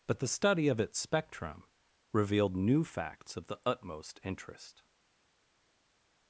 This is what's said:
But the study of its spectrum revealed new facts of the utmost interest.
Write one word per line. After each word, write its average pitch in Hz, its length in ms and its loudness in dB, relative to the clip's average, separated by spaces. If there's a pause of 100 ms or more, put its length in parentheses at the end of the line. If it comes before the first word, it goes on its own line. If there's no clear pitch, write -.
But - 120 0
the 131 80 -2
study 175 400 2
of 123 120 4
its - 200 0
spectrum - 680 -4 (440)
revealed 104 440 4
new 117 280 4
facts - 540 -8
of 85 100 -12
the 104 180 -8
utmost 90 580 -4
interest. - 600 -10 (1500)